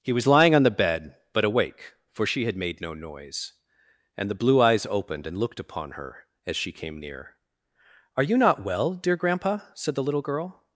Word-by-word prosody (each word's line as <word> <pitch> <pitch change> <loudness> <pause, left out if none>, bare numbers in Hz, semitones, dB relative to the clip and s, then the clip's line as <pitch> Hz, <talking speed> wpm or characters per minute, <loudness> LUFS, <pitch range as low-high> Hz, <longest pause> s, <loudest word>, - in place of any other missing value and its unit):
He 125 - -2
was 120 +2 -1
lying 155 +3 +8
on 145 - +7
the 125 - +6
bed, 80 -7 -1 0.2
but - - +3
awake, - - -1 0.2
for - - -2
she - - -1
had 115 -4 -2
made 90 -2 -5
no 85 -2 -7
noise 75 -3 -10 0.6
and 100 0 -4
the 105 - -4
blue 130 +5 +4
eyes 115 -3 +5
opened 85 -7 -5
and 80 +3 -8
looked 115 +3 -4
upon - - -9
her - - -14 0.2
as - - -5
she - - -3
came 80 -1 -11
near. 75 -2 -14 0.8
"Are 130 - +4
you 225 - +1
not 240 -4 +4
well, 165 - -1
dear 180 -1 0
grandpa?" 180 +4 -1
said 150 - -5
the 135 - -2
little 145 +1 -1
girl. 155 +6 -6
120 Hz, 205 wpm, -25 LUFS, -, 0.8 s, lying